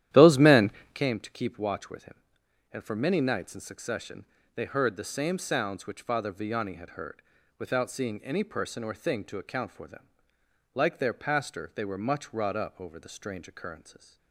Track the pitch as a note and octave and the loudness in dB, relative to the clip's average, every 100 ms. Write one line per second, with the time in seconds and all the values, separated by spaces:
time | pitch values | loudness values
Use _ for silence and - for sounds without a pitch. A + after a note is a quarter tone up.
0 | _ B2+ E3 C3 D3+ C3 G2+ - - - | _ 12 12 12 10 10 6 -2 -20 -4
1 | C#3 G#2+ - - A#2+ - G#2 F#2+ - - | -4 -4 -8 -6 -6 -4 -4 -4 -8 -16
2 | - - _ _ _ _ _ G#2+ - G#2+ | -16 -20 _ _ _ _ _ -14 -8 -2
3 | D3+ F#3+ C3 A2 E2+ G2 - G2 - G#2+ | 0 0 0 -2 -6 -14 -16 -12 -8 -8
4 | - G2 - _ _ - A2 C#3 B2+ G2 | -8 -18 -20 _ _ -8 -4 0 0 -2
5 | - - D3+ F#3 - C#3+ G#2 G2 - - | -8 -4 -4 -4 -2 -2 -2 -6 -10 -12
6 | - A#2 G#2 G2 G#2+ A#2 G2+ E2+ F2 - | -4 -4 -4 -6 -4 -4 -4 -8 -14 -12
7 | D#2+ - _ _ _ _ A2+ B2+ B2 - | -12 -14 _ _ _ _ -4 -2 -2 -4
8 | B2 G#2 B2+ E3+ G#3+ - F#2+ - A2 G#2 | -6 -6 -6 -6 -4 -6 -6 -8 -10 -6
9 | E3+ A#2+ F#2 G2+ - C3 G#2+ - D#2 - | -4 -4 -6 -12 -8 -8 -8 -12 -16 -16
10 | _ _ _ _ _ _ _ B2 D#3+ - | _ _ _ _ _ _ _ -2 -2 0
11 | B2+ - - D3 - - D2+ - G2+ F#2+ | -4 -2 -2 -2 -2 -12 -10 -8 -6 -4
12 | A2+ C#3+ - A2+ G#2 G2+ F#2 - F2+ D#2+ | -2 -4 -4 -4 -2 -2 -6 -8 -14 -14
13 | - - G#2+ F#2 - - F#2 D#2 - - | -18 -14 -12 -12 -14 -14 -14 -14 -20 -20
14 | - _ _ | -20 _ _